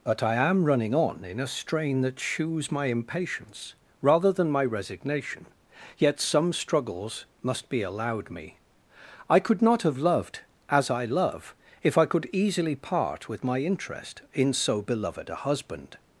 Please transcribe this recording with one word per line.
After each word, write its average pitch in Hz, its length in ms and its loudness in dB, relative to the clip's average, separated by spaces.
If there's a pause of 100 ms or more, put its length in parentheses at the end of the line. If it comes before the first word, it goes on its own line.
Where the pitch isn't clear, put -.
But 113 200 0
I 113 100 2
am 165 320 4
running 123 300 2
on 143 280 0
in 95 160 -8
a 131 60 -4
strain 139 560 -2
that 131 180 -2
shews 160 520 -4
my 143 160 -2
impatience, 120 880 -6 (260)
rather 170 320 6
than 180 160 2
my 139 160 2
resignation; 113 880 -6 (460)
yet 147 200 4
some 165 340 2
struggles 113 720 -4 (160)
must - 260 -4
be 120 140 -2
allowed 107 480 -4
me: 80 280 -14 (680)
I 170 100 8
could 190 220 2
not 233 220 4
have 139 160 2
loved, 147 400 0 (300)
as 143 200 4
I 123 160 -2
love, 131 500 -2 (280)
if 156 160 4
I 160 80 6
could 160 260 0
easily 180 420 0
part 113 540 -4
with 110 140 -6
my 127 160 0
interest - 640 -6 (100)
in 135 200 2
so 110 280 0
beloved 101 480 -4
a 85 60 -8
husband. 78 640 -6 (200)